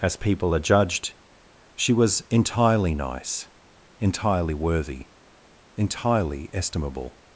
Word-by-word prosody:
As 95 -1 +1
people 90 -5 0
are 75 -1 -1
judged, 100 -1 +3 0.6
she 125 - +3
was 115 -5 +4
entirely 115 -6 +3
nice, 65 -3 -5 0.5
entirely 95 -5 0
worthy, 75 -4 -3 0.7
entirely 100 - -1
estimable. 70 -9 -5
90 Hz, 100 wpm, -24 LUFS, 75-105 Hz, 0.7 s, was